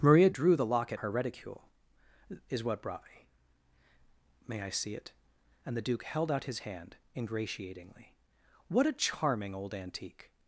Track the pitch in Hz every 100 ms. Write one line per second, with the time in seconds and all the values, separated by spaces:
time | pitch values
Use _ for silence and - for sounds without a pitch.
0 | 143 156 185 190 165 170 113 120 120 110
1 | 107 110 127 - 101 - - _ _ _
2 | - - - - _ 120 113 104 101 87
3 | - - - _ _ _ _ _ _ _
4 | - _ _ _ - 110 98 - 107 104
5 | - _ _ _ _ _ - 117 110 117
6 | - 156 160 135 - 113 107 92 85 -
7 | _ - 113 110 110 - 92 92 87 -
8 | - _ _ _ _ _ _ 196 302 -
9 | - - 151 113 101 95 98 101 92 -
10 | 90 - - _